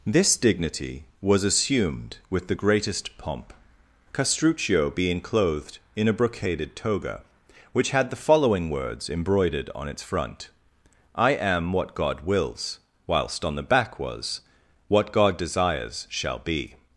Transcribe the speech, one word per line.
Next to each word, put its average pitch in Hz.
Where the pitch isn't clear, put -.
This 160
dignity 78
was 98
assumed 90
with -
the 98
greatest 101
pomp, 67
Castruccio 117
being 90
clothed 85
in 107
a 110
brocaded 95
toga, 80
which 127
had 131
the 127
following 113
words 62
embroidered 82
on 73
its 69
front: -
"I 123
am 90
what -
God 69
wills." 85
Whilst 76
on 78
the 71
back 123
was: 58
"What 104
God 101
desires 80
shall 64
be." 71